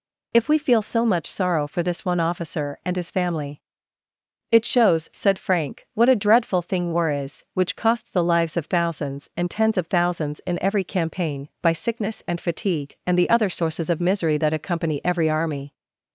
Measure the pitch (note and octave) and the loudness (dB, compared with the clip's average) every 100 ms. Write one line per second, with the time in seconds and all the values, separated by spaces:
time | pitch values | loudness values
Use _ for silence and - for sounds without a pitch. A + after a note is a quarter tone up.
0 | _ _ _ A#3 - D#4 - A#3 - A3+ | _ _ _ 0 2 0 4 2 2 0
1 | A#3 F3+ - - F#3 E3 D3 - E3+ E3+ | 2 0 -2 -2 0 0 0 -2 -2 -2
2 | F#3 F3 E3 F3 D#3+ E3+ C#3+ C#3+ - F3+ | -2 0 0 -2 -4 -4 -4 -6 -4 -4
3 | E3+ F#3 F3+ E3 C#3+ D3 _ _ _ _ | -2 -2 -2 -2 -6 -10 _ _ _ _
4 | _ _ _ _ _ A3+ - B3 A3 E3 | _ _ _ _ _ 2 4 4 4 2
5 | - - G3+ F#3+ - F3+ D3 - _ - | -2 -2 0 0 0 0 -2 -8 _ 2
6 | A#3+ A3+ G#3 A#3 A#3 F3+ - F3+ F3 E3+ | 4 4 6 4 4 -2 0 -2 0 0
7 | E3 C#3+ C#3 - _ - F#3 - A3+ A#3 | 0 0 -4 -10 _ -2 -2 0 0 0
8 | - F#3+ E3+ E3+ E3 F3 - F3 E3+ E3 | -2 0 2 2 2 -2 -2 -2 -2 -2
9 | C#3+ C#3 - - F3 - A3 G3+ F3 F3 | -6 -6 -8 -4 -4 0 0 0 0 0
10 | F3 F3 D3 D3 - F3 G3 G3+ F#3 F#3+ | 0 -2 -4 -4 -4 -2 0 -2 -2 -2
11 | D#3+ - E3 C#3 C#3+ _ E3+ E3 - A3+ | -2 -2 -4 -4 -8 _ -2 0 -4 -4
12 | G#3+ - - F3 - - G3+ D#3+ C#3+ _ | -6 -6 -6 -4 -2 -2 -2 -2 -4 _
13 | - F3 F3 A#3 G3+ - D#3+ - D#3+ D#3+ | 0 2 4 2 0 0 -2 -2 -2 0
14 | E3+ G3 D#3+ D3+ D3+ D#3 - E3+ D#3+ D3+ | 0 0 0 0 0 -2 -4 -2 -2 -2
15 | F3 E3+ D#3 D#3 E3 C#3+ C#3+ _ _ _ | -2 0 0 0 -2 -4 -8 _ _ _
16 | _ | _